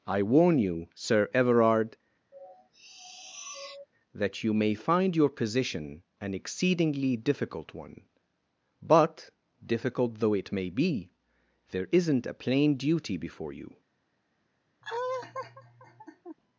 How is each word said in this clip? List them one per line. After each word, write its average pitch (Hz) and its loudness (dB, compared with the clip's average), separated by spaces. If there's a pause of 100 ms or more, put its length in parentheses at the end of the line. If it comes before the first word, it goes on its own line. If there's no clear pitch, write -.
I 101 0
warn 156 6
you, 87 0
Sir 107 2
Everard, 113 4 (2250)
that 98 -4
you 110 0
may 107 2
find 175 0
your 147 4
position 104 -4 (180)
an 98 -6
exceedingly 143 0
difficult 113 -4
one, 73 -14 (800)
but, - 4 (340)
difficult 117 -2
though 110 2
it 95 -4
may 95 -4
be, 120 -2 (600)
there 92 -4
isn't 160 2
a - -8
plain 143 2
duty 135 -2
before 78 -8
you. 71 -14 (2750)